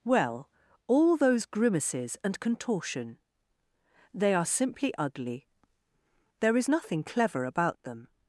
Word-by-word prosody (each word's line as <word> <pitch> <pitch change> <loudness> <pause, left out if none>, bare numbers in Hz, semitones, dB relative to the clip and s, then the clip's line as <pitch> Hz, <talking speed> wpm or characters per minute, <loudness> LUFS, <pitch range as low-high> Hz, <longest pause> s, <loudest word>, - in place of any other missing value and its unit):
"Well, 140 - +1 0.4
all 320 +7 +6
those 255 -7 +4
grimaces 155 - -1
and 200 -1 -3
contortion. 200 - -4 0.9
They 200 0 +2
are 175 -2 +2
simply 260 +7 0
ugly; 130 -3 -6 0.9
there 225 +1 +3
is 250 +1 +2
nothing 275 - 0
clever 215 - -1
about 170 +6 -1
them." 120 0 -14
195 Hz, 115 wpm, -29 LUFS, -, 0.9 s, all